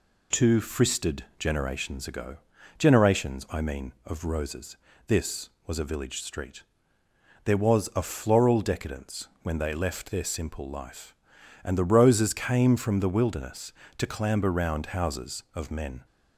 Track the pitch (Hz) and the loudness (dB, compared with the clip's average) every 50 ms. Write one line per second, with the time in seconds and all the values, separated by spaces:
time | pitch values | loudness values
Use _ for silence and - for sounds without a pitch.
0 | _ _ _ _ _ _ - - 127 117 117 110 104 - - - 123 - - - | _ _ _ _ _ _ 0 2 4 4 4 4 2 -2 0 0 2 2 2 -2
1 | - 87 71 65 - _ _ _ - 80 76 73 67 67 67 - - - 73 67 | -2 -4 -4 -4 -10 _ _ _ -4 -2 -2 -2 -2 -4 -6 -8 -8 -8 -10 -10
2 | - - - 64 60 64 - - _ _ _ _ - - _ - - 156 135 117 | -10 -10 -10 -10 -12 -12 -14 -18 _ _ _ _ -20 -20 _ 2 6 8 8 8
3 | 107 101 95 - - 69 67 65 - - - 80 78 76 71 69 67 64 - _ | 8 6 4 2 -2 -6 -8 -10 -10 -6 -4 -4 -2 -2 -4 -6 -8 -12 -14 _
4 | _ - 82 78 - 82 80 78 73 69 - 65 - - - _ _ _ _ _ | _ -10 -10 -6 -4 -4 -2 -2 -4 -6 -10 -14 -16 -18 -20 _ _ _ _ _
5 | _ - 117 87 - - - - - - _ _ _ - 82 78 78 71 80 73 | _ 0 0 0 2 -2 -10 -10 -12 -16 _ _ _ -8 -6 -6 -4 -4 -6 -6
6 | 67 64 - - - - - - 69 64 - - _ _ _ _ _ _ _ _ | -6 -8 -10 -12 -12 -10 -10 -12 -12 -12 -16 -20 _ _ _ _ _ _ _ _
7 | _ _ _ _ _ _ _ _ _ 110 104 101 104 113 117 110 95 - - 92 | _ _ _ _ _ _ _ _ _ 0 0 2 4 4 4 2 2 -2 -4 -6
8 | 87 - - - - 107 110 117 123 123 120 113 - 104 90 - - 73 69 67 | -6 -4 -10 -8 0 4 4 6 6 6 4 2 0 -2 -4 -4 -6 -10 -10 -12
9 | 67 - - - - _ _ _ _ 87 82 78 76 78 78 80 92 90 - - | -14 -14 -14 -14 -14 _ _ _ _ -4 -2 -2 -2 -4 -2 -2 -2 -4 -4 -6
10 | - - - 92 80 - - - 80 - - - 71 67 69 69 67 67 - - | -10 -6 -6 -6 -4 -6 -6 -6 -8 -8 -8 -10 -10 -10 -10 -10 -12 -12 -16 -20
11 | - - _ _ _ _ _ - - - - - - 92 92 92 92 87 107 113 | -20 -20 _ _ _ _ _ -20 -20 -20 -20 -12 -4 -2 0 0 2 6 8 8
12 | 120 131 117 104 110 104 - - - - 123 123 123 127 123 113 - 117 101 98 | 8 8 8 6 2 0 -2 -6 -4 -2 2 4 6 4 4 4 2 0 0 0
13 | 95 95 90 107 123 117 - 76 65 64 - - - - _ _ - - _ - | 0 2 2 2 0 0 -2 -6 -10 -10 -12 -16 -18 -18 _ _ -20 -20 _ -6
14 | - - - - 107 107 110 107 95 98 87 87 87 82 78 76 78 - - 92 | -6 -6 -4 -4 -2 0 0 2 2 2 2 2 0 0 -2 -4 -4 -4 -4 -2
15 | 87 82 67 64 62 67 - - _ _ _ 85 76 - 78 78 76 69 65 64 | -2 -2 -2 -6 -10 -12 -14 -16 _ _ _ -10 -8 -8 -6 -6 -6 -8 -10 -12
16 | 64 _ _ _ _ _ _ | -16 _ _ _ _ _ _